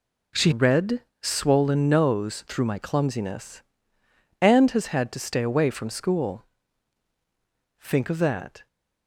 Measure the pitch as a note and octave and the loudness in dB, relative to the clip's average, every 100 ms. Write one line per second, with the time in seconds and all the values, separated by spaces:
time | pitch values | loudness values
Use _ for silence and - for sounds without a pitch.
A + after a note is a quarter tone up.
0 | _ _ _ - F3 A#2 B2+ C#3 G3+ A#3+ | _ _ _ 0 0 2 2 2 0 -6
1 | _ _ - - D3 C#3 C#3+ C#3+ C#3+ D3+ | _ _ -8 -2 2 4 4 2 2 4
2 | D3+ G#2 G#2 - - - A#2+ G2+ - D3 | 2 0 -4 -10 -10 -2 -2 -2 -4 -2
3 | C#3 B2 G2 G2+ - - _ _ _ _ | 0 -2 -6 -8 -14 -20 _ _ _ _
4 | _ _ _ _ F#3+ B3 C4 A3+ - C#3+ | _ _ _ _ 4 6 4 2 -2 -2
5 | B2 B2+ - B2+ A#2+ C3 D3 - A2+ - | -2 -6 -6 -2 0 0 0 -2 -10 -6
6 | - F3+ A#2 F#2+ _ _ _ _ _ _ | -2 -2 -2 -6 _ _ _ _ _ _
7 | _ _ _ _ _ _ _ _ - C#3+ | _ _ _ _ _ _ _ _ -2 -2
8 | B2 E3 E3 G2+ - - - _ _ _ | -2 -2 -2 -2 -8 -18 -20 _ _ _